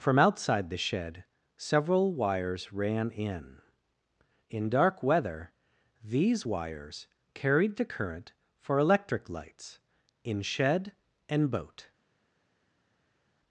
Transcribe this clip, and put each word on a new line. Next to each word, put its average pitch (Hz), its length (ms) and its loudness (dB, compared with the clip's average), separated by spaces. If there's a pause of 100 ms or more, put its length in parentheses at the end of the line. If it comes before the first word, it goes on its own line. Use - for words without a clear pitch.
From 131 160 4
outside 131 540 4
the 90 100 -4
shed 87 440 -6 (320)
several 185 540 2
wires 95 640 -2
ran 110 380 0
in. 85 460 -6 (920)
In 110 180 -4
dark 147 360 2
weather 95 480 0 (520)
these 151 440 0
wires 82 640 -6 (240)
carried 170 440 2
the 247 80 -2
current 87 500 -6 (260)
for 139 180 -2
electric 160 520 2
lights - 500 -12 (460)
in 104 160 -4
shed 160 500 0 (380)
and 147 200 2
boat. 92 380 -6 (1600)